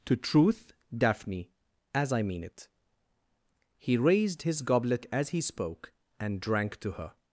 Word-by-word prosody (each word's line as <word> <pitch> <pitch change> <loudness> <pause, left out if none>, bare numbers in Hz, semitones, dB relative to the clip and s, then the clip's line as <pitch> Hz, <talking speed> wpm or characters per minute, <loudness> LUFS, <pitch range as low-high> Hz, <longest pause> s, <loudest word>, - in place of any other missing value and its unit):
To 130 - +3
truth, 170 - +3 0.2
Daphne, 110 -7 0 0.4
as 140 0 +1
I 115 -4 +2
mean 90 -4 -5
it." - - -15 1.1
He 125 -1 +1
raised 180 - +3
his 155 -2 -1
goblet 125 -1 +1
as 140 +3 -1
he 170 -2 -1
spoke 80 - -6 0.3
and 105 -3 -4
drank 105 0 -1
to - - -5
her. - - -11
125 Hz, 150 wpm, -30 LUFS, 105-150 Hz, 1.1 s, To